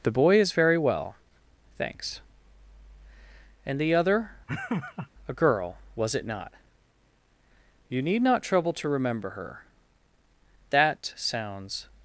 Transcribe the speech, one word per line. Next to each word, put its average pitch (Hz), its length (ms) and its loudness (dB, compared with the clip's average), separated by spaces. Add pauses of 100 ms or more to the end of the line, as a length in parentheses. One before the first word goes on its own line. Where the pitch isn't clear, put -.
"The 117 80 2
boy 156 280 6
is 196 120 2
very 165 280 4
well, 107 380 0 (600)
thanks." - 440 -8 (1500)
"And 139 120 -4
the 156 140 2
other, 196 380 2 (960)
a - 40 -8
girl, 104 500 2 (140)
was 113 180 -2
it 87 100 -2
not?" 104 280 -10 (1400)
"You 127 120 -2
need 180 200 0
not 254 220 4
trouble 170 320 0
to - 140 -4
remember 120 420 -2
her." - 340 -12 (1040)
"That 147 480 2
sounds 98 680 -8 (180)